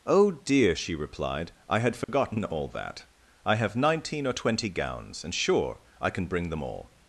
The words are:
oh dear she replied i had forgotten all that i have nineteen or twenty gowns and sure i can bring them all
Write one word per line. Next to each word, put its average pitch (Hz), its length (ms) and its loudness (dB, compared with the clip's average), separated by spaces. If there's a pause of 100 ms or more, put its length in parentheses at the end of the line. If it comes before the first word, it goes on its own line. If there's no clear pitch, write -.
oh 196 240 8
dear 135 440 4
she - 200 -4
replied 73 560 -4 (180)
i 104 100 2
had 117 160 2
forgotten 110 500 -2
all 73 240 -4
that 50 360 -10 (400)
i 104 100 4
have 107 200 -2
nineteen 151 500 -2
or 127 80 0
twenty 113 380 0
gowns 64 540 -6
and 87 100 -6
sure 90 460 0 (200)
i 95 100 0
can 92 160 -2
bring 87 240 -2
them 80 120 -4
all 50 280 -8 (200)